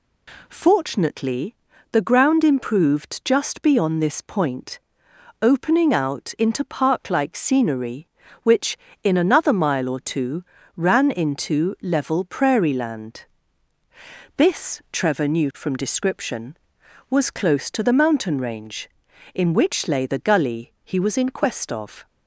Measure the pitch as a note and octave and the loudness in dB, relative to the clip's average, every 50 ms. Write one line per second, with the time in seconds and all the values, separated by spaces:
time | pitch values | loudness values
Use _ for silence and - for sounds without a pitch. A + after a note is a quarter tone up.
0 | _ _ _ _ _ - - - - _ - - - E4+ G4+ A4 D#4 - - - | _ _ _ _ _ -20 -20 -20 -20 _ -16 2 4 4 4 4 2 -2 -2 0
1 | E3+ D3+ - - - C3 B2+ B2 D3 A3 _ _ _ _ _ _ _ _ - A3+ | 0 -2 -2 -4 -6 -4 -4 -4 -6 -8 _ _ _ _ _ _ _ _ -2 -2
2 | F3+ - A#3+ B3 C4+ D4+ D#4+ D#4+ D#4 D#4 C#4 B3+ - - A3+ G3 E3+ C#3+ C#3+ D3 | 2 4 4 4 4 4 4 4 4 4 2 2 0 0 2 2 4 4 2 0
3 | - _ - - _ - B3+ C#4 C#4 - - - - D4+ C#4+ B3 E3 D#3 D#3+ D#3+ | -2 _ -14 -12 _ 0 0 0 0 -4 -8 0 2 2 2 4 2 0 0 0
4 | D#3 D3+ - - _ - - G#3+ F3+ C3+ B2 B2+ - - - - _ _ _ _ | 0 -2 -2 -6 _ -6 -2 -2 -2 -2 -2 -8 -12 -14 -18 -18 _ _ _ _
5 | _ _ _ - - - _ _ G#3 A#3 C#4 B3+ - - D#4+ E4+ E4+ D#4 G#3+ C#3+ | _ _ _ -20 -20 -20 _ _ 2 2 2 2 2 0 2 2 4 2 2 2
6 | C3+ C3+ C#3 - _ - - - A3 A3 A3 - C#4+ _ - - C4 C4 C4 - | 0 -2 -4 -6 _ -14 -4 -2 0 0 0 -2 -6 _ -2 0 2 2 2 0
7 | _ - F#3 D3+ C#3+ D#3 - - - - C4 C4+ B3 E3+ C3+ B2+ B2 A#2+ A#2+ C#3 | _ -2 -2 -2 -2 -2 -6 -8 -2 0 2 2 2 2 0 -2 -4 -6 -8 -10
8 | E3 _ _ _ _ - - _ _ A3+ A#3 - - - - _ _ - - _ | -14 _ _ _ _ -20 -20 _ _ 4 4 4 2 -6 -8 _ _ -20 -20 _
9 | _ G3+ F#3 F3+ F3 F3+ A#3+ D#4 D#4+ D#4+ A3+ F#3+ E3 D3 C#3 C3+ C3 B2+ B2+ B2+ | _ 0 2 2 4 4 4 4 4 4 2 2 2 2 0 0 -2 -4 -6 -6
10 | _ - - C#3+ B2+ B2 C#3+ F3 F3+ _ _ _ _ _ _ - E3 F3+ G3+ B3+ | _ -6 -4 -4 -4 -2 -4 -8 -10 _ _ _ _ _ _ -2 0 2 2 4
11 | C#4 C#4+ - F#3 E3 D3+ C#3+ - - - D#3 D3 D#3+ F#3 G#3+ _ - F#3 E3+ D3+ | 2 2 0 0 -2 -2 -2 -4 -4 -2 0 0 0 -2 -4 _ -4 -2 -2 -2
12 | C#3 - D#3 E3+ F#3+ _ - - C4+ C4+ C4 A#3 F3+ D3+ C3+ B2+ A#2+ A2+ A2+ A2 | -2 -2 -4 -4 -4 _ -4 0 0 2 2 2 2 2 0 -2 -4 -6 -8 -10
13 | A2 A2+ _ - - _ _ _ _ _ _ _ _ _ _ _ _ _ _ - | -12 -14 _ -18 -20 _ _ _ _ _ _ _ _ _ _ _ _ _ _ -20
14 | - - - - - - _ - C#4+ F#4 - - - - - - _ _ - - | -20 -20 -20 -20 -20 -14 _ 2 2 2 2 0 -6 -8 -8 -8 _ _ -6 -2
15 | - E3 C#3+ - D3+ C#3+ D#3 E3+ D#3 C#3 - - - D#3 C3+ B2+ C#3 - - - | 0 0 0 0 -2 0 0 0 0 -2 -4 -6 -6 -6 -4 -4 -4 -4 -4 -2
16 | - F#3+ F#3 - - - - A2+ A2+ B2 D#3+ _ _ _ _ _ _ _ - - | -2 -4 -4 -4 -8 -8 -8 -8 -10 -12 -16 _ _ _ _ _ _ _ -20 -20
17 | _ _ C4 C#4 C4 - _ - - E3+ D3 C#3 - - - - G3+ B3 B3+ C4 | _ _ 0 0 0 0 _ -2 0 2 2 2 0 -6 -6 -2 0 2 2 4
18 | - A3 G#3+ - - F#3+ D3+ C3 B2+ A#2+ A2+ A2 G#2+ A2 - - - _ _ _ | 4 2 2 0 0 -2 -4 -2 -4 -6 -6 -8 -12 -14 -14 -14 -14 _ _ _
19 | _ _ _ - - - _ - F3+ E3+ D#3+ G3+ D#4+ F4 - - - - D3+ C3+ | _ _ _ -20 -20 -10 _ 0 0 2 2 2 2 0 -2 -4 -2 -2 0 -2
20 | C3 B2+ C#3 C3 _ - G#3 F#3+ D3+ B2 A#2 A2+ A2+ _ _ _ _ - - F#3 | 0 -2 -4 -4 _ 2 2 2 2 0 -4 -6 -12 _ _ _ _ -4 -2 0
21 | F3+ G#3 - C4 B3+ C4 _ - - B3 - - - - C3 A2 G#2+ - - - | 0 0 0 0 -2 -2 _ -2 -4 -2 -2 -6 -8 -6 -6 -8 -8 -12 -16 -20
22 | - _ _ _ _ | -20 _ _ _ _